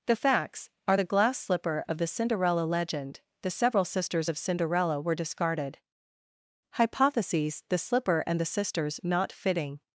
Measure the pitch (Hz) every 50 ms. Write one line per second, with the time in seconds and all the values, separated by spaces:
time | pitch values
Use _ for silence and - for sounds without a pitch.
0 | _ - 233 - - 277 254 180 156 - - - - - _ _ _ - 196 190
1 | 185 - 202 196 208 247 262 - - - 185 170 - 165 151 156 - - 160 160
2 | 170 165 - - 226 240 233 185 180 175 175 170 165 160 170 170 175 - - 147
3 | 135 139 - - _ _ _ _ - 185 - - 240 247 240 208 180 - - 190
4 | 175 - - 165 156 - 151 - - - 175 175 170 156 175 180 180 170 151 143
5 | 147 170 165 160 165 - - - 175 165 165 156 143 139 151 _ _ _ _ _
6 | _ _ _ _ _ _ _ _ _ _ _ _ _ _ - - 233 233 - -
7 | 262 285 - 233 202 - - 160 151 151 - - _ _ 190 175 - - 240 254
8 | - - 170 160 - - 170 165 165 - - 208 208 - - 170 151 151 - -
9 | - 175 180 175 190 - - - - 190 175 170 147 139 143 143 _ _ _